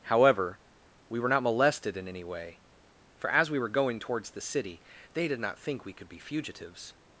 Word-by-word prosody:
However, -, -, +5 dB, 0.5 s
we 115 Hz, -, -3 dB
were 125 Hz, +1 st, +1 dB
not 135 Hz, 0 st, +4 dB
molested 120 Hz, -3 st, +3 dB
in 95 Hz, 0 st, -8 dB
any 90 Hz, -1 st, -10 dB
way, 85 Hz, -1 st, -10 dB, 0.5 s
for -, -, -4 dB
as 160 Hz, -1 st, +5 dB
we 145 Hz, -, +1 dB
were 115 Hz, -3 st, -2 dB
going 125 Hz, -1 st, +1 dB
towards 115 Hz, -2 st, -5 dB
the -, -, -12 dB
city 90 Hz, -4 st, -4 dB, 0.3 s
they 165 Hz, +1 st, 0 dB
did 140 Hz, -5 st, -2 dB
not -, -, -4 dB
think 135 Hz, -9 st, -6 dB
we 95 Hz, -, -11 dB
could -, -, -18 dB
be 85 Hz, -, -17 dB
fugitives. 150 Hz, -, -9 dB
120 Hz, 200 wpm, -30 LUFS, 95-140 Hz, 0.5 s, However